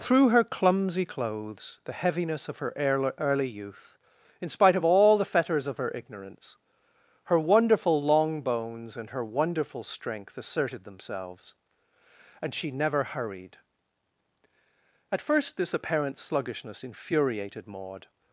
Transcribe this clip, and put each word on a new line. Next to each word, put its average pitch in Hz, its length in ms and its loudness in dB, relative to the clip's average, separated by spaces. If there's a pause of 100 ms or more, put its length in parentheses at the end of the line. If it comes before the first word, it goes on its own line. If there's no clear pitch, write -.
Through 262 280 6
her 233 140 6
clumsy 190 640 2
clothes, 107 800 -6
the - 80 -8
heaviness 160 560 -2
of 147 80 -10
her 131 160 -6 (460)
early 139 300 0
youth, 101 500 -14 (420)
in 175 80 -8
spite 190 260 6
of 175 80 0
all 202 320 8
the 202 140 -2
fetters 156 400 0
of 135 80 -6
her 131 180 -4
ignorance, 101 640 -12 (720)
her 175 120 4
wonderful 185 640 4
long 156 400 2
bones 117 540 -4
and 110 140 -10
her 127 160 -6
wonderful 143 580 -2
strength - 540 -10
asserted 120 480 -6
themselves. 95 680 -12 (880)
And 135 140 -6
she 156 160 -6
never 143 320 0
hurried. 98 540 -8 (1500)
At 185 100 -2
first - 360 0
this 180 160 -2
apparent 147 440 -2
sluggishness 117 680 -6
infuriated 113 840 -2
Maud. 95 400 -12 (260)